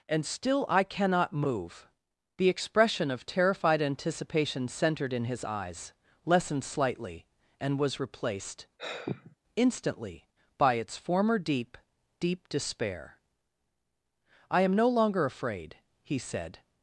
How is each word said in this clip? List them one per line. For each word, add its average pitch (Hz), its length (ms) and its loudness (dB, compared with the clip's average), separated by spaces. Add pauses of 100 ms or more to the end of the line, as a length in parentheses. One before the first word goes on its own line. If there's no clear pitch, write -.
And 156 180 0
still 269 420 0
I 190 160 4
cannot 185 480 2
move!" 127 560 -4 (500)
The 185 120 4
expression 185 600 2
of 127 120 -6
terrified 180 600 2
anticipation, 143 840 -2
centered 151 460 -2
in 120 120 -2
his 120 200 -6
eyes, 98 480 -8 (320)
lessened 156 380 2
slightly, 117 640 -4 (320)
and 139 200 -2
was 143 200 0
replaced, - 680 -6 (920)
instantly, 131 720 -2 (300)
by 131 160 6
its 113 240 -4
former 208 400 0
deep, 143 400 -2 (400)
deep 175 300 -2
despair. 95 720 -6 (1300)
"I 175 100 4
am 190 140 4
no 226 140 4
longer 214 360 4
afraid," 104 540 -6 (240)
he 135 160 -4
said. 85 400 -8 (240)